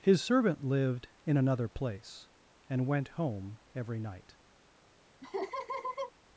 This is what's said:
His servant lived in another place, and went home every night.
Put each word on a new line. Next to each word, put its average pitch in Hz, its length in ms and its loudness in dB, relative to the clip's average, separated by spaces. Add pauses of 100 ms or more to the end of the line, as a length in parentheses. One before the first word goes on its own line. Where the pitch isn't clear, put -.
His 190 180 8
servant 226 440 2
lived 131 460 0 (160)
in 147 120 4
another 131 300 4
place, - 600 -8 (400)
and 127 200 0
went 143 320 -2
home 104 400 -4 (160)
every 117 240 -6
night. 98 380 -12 (2000)